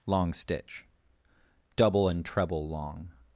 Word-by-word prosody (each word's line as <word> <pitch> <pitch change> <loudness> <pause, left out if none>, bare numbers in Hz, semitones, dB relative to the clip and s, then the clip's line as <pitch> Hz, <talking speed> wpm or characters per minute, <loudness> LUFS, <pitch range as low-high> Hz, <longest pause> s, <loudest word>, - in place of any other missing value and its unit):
long 95 -3 +2
stitch; - - -4 0.9
Double 100 -3 +5
and 85 -2 -3
treble 85 -5 -1
long. 75 +1 -8
85 Hz, 105 wpm, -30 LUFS, 80-95 Hz, 0.9 s, Double